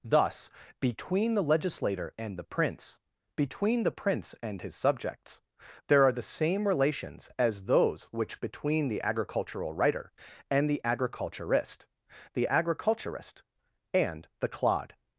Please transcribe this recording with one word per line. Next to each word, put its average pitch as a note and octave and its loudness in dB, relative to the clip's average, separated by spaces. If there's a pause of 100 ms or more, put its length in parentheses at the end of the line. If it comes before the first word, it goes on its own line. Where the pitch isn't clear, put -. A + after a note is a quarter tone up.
Thus, A2+ 2 (300)
between G3 0
the G3+ 2
legislator C#3 0
and G#2 -6
the F2 -10
prince, - -4 (360)
between G#3+ 0
the F3 2
prince D3+ -2
and G#2 -6
his F#2 -8
subjects, - -2 (480)
there C#3+ 8
are C3 6
the A#2+ -4
same F#3 0
relations C#3 0
as G#2+ 2
those A#2+ 4
which - -4
between D3 -2
the A2 -2
agricultural G2+ -2
writer G#2+ 0 (360)
and C#3+ 2
the D3 0
agriculturist, A#2+ -2 (460)
the A#2+ 0
agriculturist E3 -2 (500)
and F#2 -2 (100)
the - -2
clod. - -2 (220)